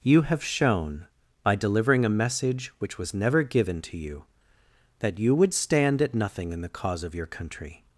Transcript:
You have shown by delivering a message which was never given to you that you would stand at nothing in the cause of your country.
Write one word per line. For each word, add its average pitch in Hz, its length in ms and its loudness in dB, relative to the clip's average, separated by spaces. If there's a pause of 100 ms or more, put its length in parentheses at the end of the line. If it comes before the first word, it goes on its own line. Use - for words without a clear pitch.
You 151 200 6
have 151 200 -2
shown 85 640 0 (380)
by 101 120 2
delivering 113 500 2
a 107 40 2
message 127 720 -2
which - 180 -6
was 90 160 -8
never 123 300 2
given 92 400 0
to - 140 -12
you 73 260 -10 (760)
that 101 180 -2
you 117 160 4
would 185 180 4
stand 143 480 2
at 147 140 0
nothing 95 380 -4
in 85 80 -8
the 85 80 -8
cause 87 340 -6
of 87 140 -8
your 80 100 -6
country. - 580 -14 (140)